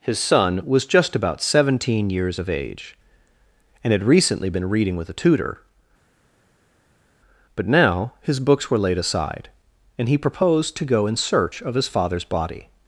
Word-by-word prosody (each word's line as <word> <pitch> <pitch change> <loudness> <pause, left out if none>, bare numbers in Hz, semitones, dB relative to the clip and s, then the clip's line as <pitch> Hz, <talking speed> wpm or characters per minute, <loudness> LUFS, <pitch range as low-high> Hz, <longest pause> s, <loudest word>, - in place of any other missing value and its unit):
His - - -3
son 90 0 +2
was 130 0 +1
just 180 +5 +3
about - - -4
seventeen 125 -8 +2
years 90 -1 -3
of - - -7
age, - - -7 0.9
and 115 - 0
had 100 -2 +1
recently 140 - +4
been 95 0 -4
reading 105 -3 0
with 85 -1 -8
a - - -10
tutor; - - 0 1.9
but - - -4
now 95 +8 +3
his 140 -4 -3
books 140 +1 +2
were - - +2
laid 90 -3 0
aside, 90 - -3 0.5
and 120 0 -2
he 145 - +4
proposed 160 0 0
to 165 - -5
go 110 -6 +1
in 110 - -3
search 115 - 0
of 125 -1 -7
his 135 - +1
father's 90 -1 -3
body. 85 -1 -6
110 Hz, 165 wpm, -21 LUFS, 90-140 Hz, 1.9 s, recently